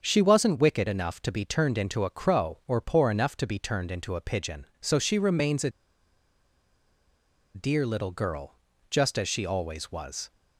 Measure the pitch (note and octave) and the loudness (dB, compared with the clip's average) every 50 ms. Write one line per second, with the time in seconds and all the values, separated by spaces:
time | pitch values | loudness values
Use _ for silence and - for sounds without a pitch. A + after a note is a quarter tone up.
0 | - - - G#3+ F#3+ F#3+ G#3 G#3+ - A3+ E3 A#2+ D3+ D#3 - - G2+ G#2+ G2+ F#2+ | -4 2 2 4 6 8 6 6 6 2 2 4 4 4 4 2 0 0 0 -2
1 | F2 E2+ - - - - F#2 A2 G2+ _ - D#3+ D#3+ C#3+ A#2 G#2+ G2 F#2+ - A#2 | -2 -4 -4 -4 -6 -4 -4 -4 -6 _ 0 0 0 2 0 0 -2 -2 -2 -2
2 | G2 F2+ _ - - F#3 F3+ C3 E2+ D#2+ E2+ _ _ - B2+ A#2 - - - E3 | -2 -2 _ -2 2 2 2 2 2 -2 -6 _ _ -2 -2 -2 0 2 2 4
3 | C#3+ A#2 G#2 G#2 A#2 C3+ - - B2 G2+ G#2+ F#2+ - - A#2 F#2+ F2+ F2 F#2 F2 | 4 4 4 2 0 0 0 -4 -4 -4 -4 -6 -4 -4 -4 -4 -2 -4 -6 -6
4 | - - F#2 E2+ _ - - G#2 - - D#2+ D2 C2+ _ _ _ - - D#3 C#3+ | -6 -6 -6 -6 _ -2 -4 -4 -4 -6 -10 -12 -14 _ _ _ -2 0 0 0
5 | - - G#3+ G#3 G3 G3+ F3+ D#3+ D3 D3 D3 C3+ - C3+ - _ _ _ _ _ | 2 2 0 2 2 2 2 2 2 0 0 0 -2 -4 -6 _ _ _ _ _
6 | _ _ _ _ _ _ _ _ _ _ _ _ _ _ _ _ _ _ _ _ | _ _ _ _ _ _ _ _ _ _ _ _ _ _ _ _ _ _ _ _
7 | _ _ _ _ _ _ _ _ _ _ _ F#2+ - C3+ D3 D3+ C#3 A#2 A2 G#2 | _ _ _ _ _ _ _ _ _ _ _ -6 -2 0 0 0 0 0 -2 -2
8 | G2+ F#2+ F2 - A2 F#2 D#2 D2 C#2 - _ _ _ _ _ _ _ _ - D3 | -4 -4 -4 -2 -4 -2 -2 -6 -8 -12 _ _ _ _ _ _ _ _ 0 2
9 | C#3 - - B2 G2 - - - G2+ F2 F#2+ F#2 E2+ E2 D#2+ D#2+ - - - E2 | 2 2 0 -2 -4 -2 -4 -4 -2 -2 -2 -2 -2 -4 -8 -10 -10 -10 -10 -10
10 | D2+ C2+ - - - - _ _ _ _ _ | -10 -10 -10 -12 -12 -12 _ _ _ _ _